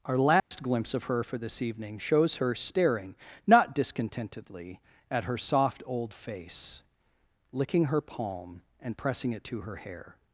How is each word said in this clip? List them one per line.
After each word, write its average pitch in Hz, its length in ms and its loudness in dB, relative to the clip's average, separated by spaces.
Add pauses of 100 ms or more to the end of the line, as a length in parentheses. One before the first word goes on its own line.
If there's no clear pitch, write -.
Our 127 120 0
last 147 460 4
glimpse 123 320 0
of 120 80 -2
her 120 200 0
for - 140 -6
this 113 240 -6
evening 110 380 -6
shows 156 380 4
her 123 180 0
staring 113 600 0 (300)
(not 143 300 8
discontentedly) 104 1040 -4 (300)
at 120 140 0
her 123 120 -2
soft 135 480 2
old 117 260 -6
face, - 680 -12 (720)
licking 139 340 2
her 147 140 2
palm, 92 600 -8 (180)
and 120 180 -6
pressing 127 360 -2
it 107 100 -8
to 110 180 -8
her 92 160 -10
hair. - 380 -14 (180)